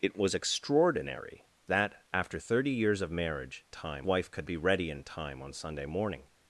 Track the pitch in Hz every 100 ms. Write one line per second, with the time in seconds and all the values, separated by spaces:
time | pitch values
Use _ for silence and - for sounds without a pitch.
0 | 95 98 98 95 - - - 143 175 139
1 | 69 65 - - _ _ - 92 104 -
2 | _ 92 90 82 - 117 139 127 107 101
3 | 87 87 85 73 65 - _ - 82 71
4 | 87 92 87 - 78 85 87 95 82 73
5 | - - 76 65 67 69 80 76 71 85
6 | 107 69 65 _